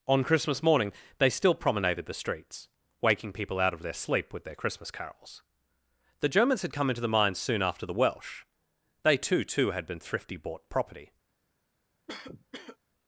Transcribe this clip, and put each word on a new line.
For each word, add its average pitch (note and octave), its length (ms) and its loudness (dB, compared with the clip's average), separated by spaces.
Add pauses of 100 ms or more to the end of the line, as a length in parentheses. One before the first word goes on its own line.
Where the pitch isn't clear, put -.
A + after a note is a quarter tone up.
On C3+ 160 4
Christmas D3+ 400 0
morning C#3 280 4 (280)
they C3 100 4
still - 240 4
promenaded F#2 520 0
the - 80 -10
streets, - 540 -8 (340)
waking A2 320 2
people G2+ 260 -4
out F#2 140 4
of E2 100 -12
their E2+ 120 -6
sleep - 380 -2
with - 120 -10
their D#2 100 -10
Christmas - 360 -6
carols. - 520 -14 (800)
The D3 80 0
Germans A#3 340 4
had D3 100 -6
come C#3 180 0
into A#2+ 120 -2
the A#2 60 0
mines G#2 300 4
soon G#2+ 240 0
after F2+ 240 -2
the F2 80 -6
Welsh. - 500 -2 (580)
They D#3 160 6
too D#3 260 0
too A2+ 280 0
had F2 140 -4
been - 140 -8
thrifty - 380 -8
bought E2 320 -10
property. D#2+ 420 -4 (2000)